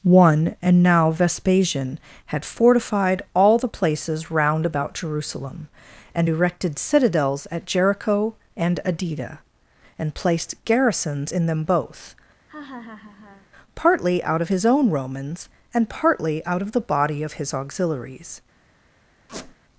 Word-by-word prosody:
One, 170 -3 +6
And 180 0 +6
now 170 -3 +5
Vespasian 170 -4 0 0.3
had 150 0 -5
fortified 210 -6 +2
all 205 +5 +6
the 250 - -2
places 160 -5 -3
round 155 0 +1
about 145 -3 -3
Jerusalem, 150 -1 -7 0.5
and 170 -1 +1
erected 175 -1 -1
citadels 160 - +1
at 170 -1 -7
Jericho 205 +3 0 0.2
and 170 -1 -1
Adida, 170 -3 -5 0.6
and 155 -2 -5
placed 170 -3 -2
garrisons 185 - 0
in 170 -2 -1
them 160 -1 -2
both, 175 +2 -3 1.6
partly 315 - +2
out 165 +1 0
of 165 - -8
his 190 -2 0
own 250 0 +4
Romans, 135 +3 -6 0.3
and 235 -2 +1
partly 160 - 0
out 175 +1 -2
of 205 +2 -7
the 245 - +1
body 150 -3 -1
of 155 - -7
his 150 -2 -6
auxiliaries. 135 -2 -6
170 Hz, 120 wpm, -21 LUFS, 155-190 Hz, 1.6 s, One